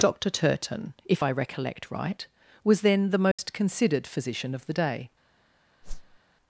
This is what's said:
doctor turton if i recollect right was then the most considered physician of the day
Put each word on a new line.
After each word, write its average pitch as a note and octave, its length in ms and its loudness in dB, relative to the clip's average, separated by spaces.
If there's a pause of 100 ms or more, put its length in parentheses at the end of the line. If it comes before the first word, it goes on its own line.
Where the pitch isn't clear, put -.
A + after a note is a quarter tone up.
doctor D#3 300 2
turton - 640 -2 (100)
if - 180 2
i C#3 80 2
recollect C3 640 -6
right - 340 -6 (380)
was G#3+ 160 6
then G3 300 4
the G3 80 2
most F#3+ 340 0
considered F#3 560 0
physician B2+ 460 -4
of B2+ 120 -8
the - 60 -6
day C3 380 -2 (1400)